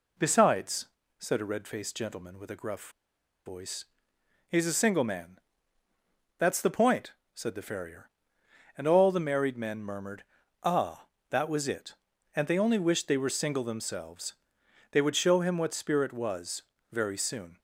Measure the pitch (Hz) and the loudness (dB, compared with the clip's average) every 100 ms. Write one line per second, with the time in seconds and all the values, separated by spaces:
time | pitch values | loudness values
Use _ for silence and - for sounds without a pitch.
0 | _ _ 156 - 196 101 - - - _ | _ _ 2 6 6 6 -2 -8 -10 _
1 | _ _ - 123 104 104 101 113 101 - | _ _ -4 -2 -2 -4 -6 -8 -8 -6
2 | 110 101 87 98 98 101 110 98 - - | -8 -8 -14 -16 -14 -10 -8 -8 -12 -20
3 | _ _ _ _ - 92 95 - - _ | _ _ _ _ -14 -12 -10 -12 -14 _
4 | _ _ _ _ _ 170 170 151 233 175 | _ _ _ _ _ 0 0 2 4 4
5 | 117 92 85 92 _ _ _ _ _ _ | 0 -2 -8 -20 _ _ _ _ _ _
6 | _ _ _ _ 170 - 190 - 247 131 | _ _ _ _ 0 2 -2 4 4 4
7 | - _ _ - 120 101 - 101 85 85 | -4 _ _ -8 -8 -8 -10 -8 -8 -14
8 | - _ _ _ _ - - - 143 180 | -20 _ _ _ _ -20 -20 -4 4 6
9 | 190 180 151 139 139 120 110 107 101 101 | 6 4 0 2 0 -2 -6 -6 -8 -8
10 | 98 101 - _ _ _ 170 175 92 80 | -8 -12 -16 _ _ _ 0 2 0 -6
11 | - _ _ 123 160 151 135 90 - - | -20 _ _ -2 0 -2 -2 -4 -8 -20
12 | _ _ _ - 147 175 220 220 170 170 | _ _ _ -4 0 2 2 2 2 0
13 | - 139 135 - 151 135 117 113 - 98 | 2 0 2 -2 -2 -2 -2 -4 -6 -8
14 | 80 82 - - _ _ _ _ _ 147 | -10 -12 -14 -14 _ _ _ _ _ 2
15 | 143 147 180 180 175 175 160 - - 147 | 4 2 4 4 4 0 -2 -4 0 0
16 | 139 120 113 90 87 - _ _ _ 117 | 0 -2 -4 -4 -6 -12 _ _ _ -2
17 | 107 98 - 127 85 85 | -2 -2 -6 -6 -12 -18